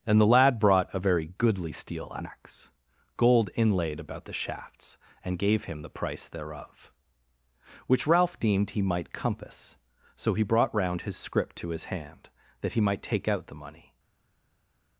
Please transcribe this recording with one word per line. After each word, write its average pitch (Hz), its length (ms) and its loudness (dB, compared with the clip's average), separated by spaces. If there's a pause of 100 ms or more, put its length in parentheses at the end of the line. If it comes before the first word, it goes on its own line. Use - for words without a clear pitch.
And 107 140 6
the 107 60 8
lad 123 340 6
brought 98 340 4
a 95 60 -2
very 90 380 0
goodly 95 340 0
steel 80 440 -10
axe, - 560 -14 (460)
gold 120 380 4
inlaid 90 440 0
about 78 260 -10
the - 80 -12
shafts, - 640 -10 (260)
and 92 140 -2
gave 104 280 2
him 76 180 -8
the 78 80 -12
price - 380 -6
thereof, 76 640 -12 (960)
which 131 220 2
Ralph 170 320 2
deemed 101 320 2
he 104 100 -2
might 90 300 -2
compass; - 640 -6 (400)
so - 180 0
he 104 80 0
brought 113 320 2
round 90 280 0
his - 160 -8
scrip - 380 -2
to 85 140 -8
his 82 160 -6
hand, 78 440 -10 (320)
that 92 100 -4
he 120 80 0
might 101 220 0
take - 260 -4
out 101 200 -4
the - 60 -16
money. 76 400 -18 (1040)